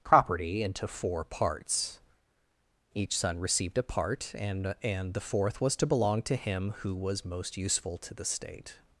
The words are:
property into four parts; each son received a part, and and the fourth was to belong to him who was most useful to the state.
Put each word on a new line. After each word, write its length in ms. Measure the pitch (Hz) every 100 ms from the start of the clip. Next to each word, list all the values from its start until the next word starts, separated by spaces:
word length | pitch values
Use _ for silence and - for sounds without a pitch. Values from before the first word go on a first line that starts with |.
property 600 | - 160 - 85 82 101
into 240 | 101 - 104
four 360 | - 98 85
parts; 760 | 80 - 98 76 - - - - - _ _ _ _ _ _ _ _
each 240 | 104 98 -
son 220 | 90 85
received 380 | 92 - 90 123
a 60 |
part, 480 | 123 - 85 127 -
and 400 | - 101 95 95 -
and 320 | 117 95 95
the 80 | 98
fourth 400 | - 107 98 -
was 140 | 135 -
to 80 |
belong 360 | 147 135 104 107
to 120 | -
him 360 | 131 - 95 98 -
who 160 | 101
was 300 | 92 95 95
most 320 | 92 90 90 -
useful 400 | 95 - 90 87
to 140 | -
the 120 | -
state. 560 | - - - - - - _ _